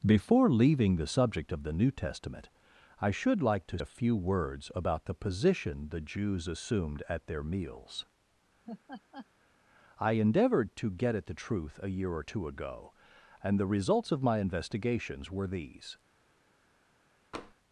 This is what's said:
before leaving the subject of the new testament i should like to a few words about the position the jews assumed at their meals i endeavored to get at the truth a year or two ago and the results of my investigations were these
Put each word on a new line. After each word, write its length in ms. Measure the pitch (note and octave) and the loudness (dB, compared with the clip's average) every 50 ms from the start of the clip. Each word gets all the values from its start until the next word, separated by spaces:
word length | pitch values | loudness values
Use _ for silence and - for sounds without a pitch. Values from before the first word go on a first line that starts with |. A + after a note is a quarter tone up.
| - | 6
before 440 | G2+ G#2+ G#2 - - A3+ B3+ C4 G#3+ | 6 6 6 6 6 6 6 6 6
leaving 460 | C3 G#2+ A#2+ D3 D#3+ C3 A2+ G2 F#2 | 6 6 6 6 6 6 4 4 4
the 100 | E2 D2+ | 2 0
subject 460 | - - C3+ B2+ A#2+ - E2 C#2+ - | 0 2 2 2 2 0 -4 -6 -4
of 100 | F2+ D2+ | -6 -6
the 120 | C#2+ D2+ D#2 | -4 -4 0
new 180 | E2 A2 C3+ | 2 2 2
testament 580 | - - - C#2 - - - - B1 B1 - - _ _ _ _ _ - - _ - - | 2 0 -6 -6 -6 -6 -10 -10 -10 -10 -16 -20 _ _ _ _ _ -20 -20 _ -8 -2
i 120 | G2 G#2 | -2 -2
should 320 | G2 - - B3+ C4 G3+ C#3+ | -2 0 0 0 2 4 2
like 240 | A2+ G#2 F#2+ - | 2 2 0 -2
to 100 | - - | -6 -6
a 80 | E2+ - | -6 -6
few 300 | - - - A#2+ A#2+ A#2 | -8 -4 -2 0 2 2
words 560 | G#2 E2+ F2+ G2 F#2 D#2+ C2+ C2+ C#2+ - - | 2 2 2 2 2 2 0 -4 -8 -12 -8
about 340 | - - D#2+ F#2 D#2+ - _ | -6 -2 0 0 -2 -2 _
the 80 | - - | -8 -8
position 760 | _ - G#2 F2+ F#2 C3 F#3+ F#3 - - - D2 C#2+ D2+ D2+ | _ -4 -6 -4 2 2 2 2 2 -4 -8 -6 -6 -8 -8
the 120 | F2+ E2+ | -8 -8
jews 460 | D#2 - - G2+ G#2 G#2 G2 F2+ D#2+ | -8 -6 -6 -4 -2 -2 -2 -2 -4
assumed 560 | F2 D#2+ - - - A#2+ G2+ E2+ D2+ D2 C#2+ - - | -6 -8 -8 -4 -2 -2 0 0 -2 -6 -8 -6 -6
at 180 | F2 E2 _ | -6 -6 _
their 160 | - F2 D2+ | -8 -8 -6
meals 640 | D2 D#2 F2+ G2 E2+ C2 - - - - - - - _ _ _ _ _ _ _ _ _ _ _ _ A3 A3+ - _ - C4+ G#3 _ _ - C#4 A3+ _ _ _ _ _ _ _ _ _ _ _ _ _ _ - | -4 -4 -4 -4 -4 -6 -10 -14 -18 -14 -14 -14 -14 _ _ _ _ _ _ _ _ _ _ _ _ -14 -14 -14 _ -18 -18 -18 _ _ -18 -18 -18 _ _ _ _ _ _ _ _ _ _ _ _ _ _ -2
i 140 | G2+ A2 | 0 0
endeavored 640 | A2+ A2+ G#2+ G#2+ A2 F#3 A#3+ C4 A#3+ D#3 A2+ F#2+ _ | 2 4 4 6 6 6 4 6 4 2 2 0 _
to 140 | - - A2 | -6 -6 -4
get 260 | F#2 F2 A#2+ A#2+ A2+ | -2 0 0 0 0
at 80 | G2+ - | -2 -4
the 100 | - E2+ | -6 -12
truth 460 | - - - A#2+ F#2 D#2 D2 - - | -10 -4 -2 -2 -2 -2 -6 -10 -8
a 60 | - G2 | -6 -4
year 240 | F#2+ F#2+ F#2+ F#2 | -2 -2 -2 -2
or 100 | E2+ D#2 | -2 -4
two 260 | D2+ - - A2 E2+ D2 | -6 -4 -6 -4 -4 -4
ago 440 | C#2+ D2 D2+ C2+ B1 A#1 - - _ _ - - - - - - - - | -6 -8 -8 -8 -10 -12 -16 -20 _ _ -20 -20 -20 -20 -20 -20 -20 -6
and 160 | - F#2+ G2+ G2 | -2 0 2 2
the 80 | G2+ | 2
results 460 | F#2+ G#2 G2+ F#2 - G3 A#3+ A3+ - | 2 0 0 2 2 2 2 2 -2
of 100 | E3 C3+ | -2 0
my 180 | C3 B2 A2+ G#2+ | 2 2 2 2
investigations 920 | G2 F#2 F2 E2+ D#2+ - - G#2+ F#2+ A#2+ A#2+ A2 - - - C2+ C#2 D#2+ | 0 0 -2 -4 -4 -4 -6 -4 -2 -2 -2 -2 -4 -6 -10 -10 -10 -8
were 160 | F#2+ G2 G2 | -6 -6 -4
these 500 | F#2 F#2+ F#2 D#2 - - - - - - _ _ _ _ _ _ _ _ _ _ _ _ _ _ _ _ _ _ _ _ _ _ _ _ _ _ _ - - - - _ _ _ _ | -4 -4 -6 -6 -8 -14 -18 -18 -20 -20 _ _ _ _ _ _ _ _ _ _ _ _ _ _ _ _ _ _ _ _ _ _ _ _ _ _ _ -14 -14 -14 -14 _ _ _ _